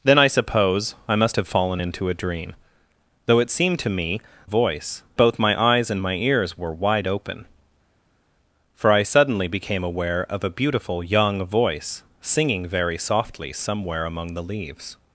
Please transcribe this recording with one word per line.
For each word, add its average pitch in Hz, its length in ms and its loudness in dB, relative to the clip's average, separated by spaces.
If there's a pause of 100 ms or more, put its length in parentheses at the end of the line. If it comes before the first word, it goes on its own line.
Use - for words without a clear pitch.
Then 135 140 6
I 143 100 6
suppose 104 680 2 (120)
I 107 80 2
must 110 200 2
have 98 120 0
fallen 92 320 0
into 90 320 -4
a 87 60 0
dream, 85 380 -6 (760)
though 117 140 6
it 117 100 -2
seemed 180 300 0
to - 80 -4
me 92 320 -4 (240)
voice 101 560 -2 (160)
both 117 200 4
my 104 240 2
eyes 120 280 4
and 98 120 -2
my 95 120 -2
ears 110 440 -2
were 85 140 -6
wide 98 340 0
open, 98 400 -6 (1300)
for 110 180 4
I 104 120 6
suddenly 120 440 2
became 92 360 -4
aware 87 460 -2
of 101 140 -4
a 95 60 -2
beautiful 104 540 -2
young 98 420 2
voice 95 560 -2 (200)
singing 117 440 -2
very 87 320 -2
softly 104 560 -4
somewhere 87 520 -4
among 85 280 -6
the 85 100 -6
leaves. 87 540 -10 (160)